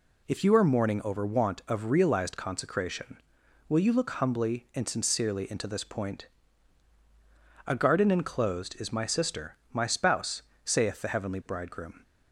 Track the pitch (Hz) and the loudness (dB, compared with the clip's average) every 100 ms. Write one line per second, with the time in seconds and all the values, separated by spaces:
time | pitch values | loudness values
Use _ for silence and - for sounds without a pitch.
0 | _ _ - 139 196 220 180 123 113 104 | _ _ -6 0 6 6 6 6 4 2
1 | 104 98 104 117 107 90 - 110 110 151 | -2 -4 0 2 2 0 -4 -4 2 4
2 | 180 101 90 - - 92 - - 90 - | 4 2 -2 -6 -8 -8 -6 -4 -4 -8
3 | - - _ _ _ _ _ 156 208 240 | -12 -18 _ _ _ _ _ 2 4 2
4 | 247 - 131 117 113 120 _ - 113 120 | 0 0 0 2 0 -2 _ -6 -4 -2
5 | - - 110 98 95 104 101 101 - - | -2 0 0 -2 -6 -8 -6 -8 -6 -6
6 | 101 - - _ _ _ _ _ _ _ | -6 -8 -16 _ _ _ _ _ _ _
7 | _ _ _ _ _ - - 127 135 170 | _ _ _ _ _ -16 -6 2 4 4
8 | 208 180 - - 110 90 92 - 110 113 | 4 4 0 0 0 0 -6 -10 -6 -4
9 | 110 - 160 - 78 - _ 120 117 - | -2 -2 -2 -4 -12 -16 _ -4 -2 2
10 | 185 123 - - _ _ - - 107 - | 2 2 -2 -10 _ _ -2 0 0 -2
11 | 107 113 98 95 - 90 87 - 82 - | -4 -4 -4 -8 -6 -8 -8 -12 -14 -16
12 | _ _ _ | _ _ _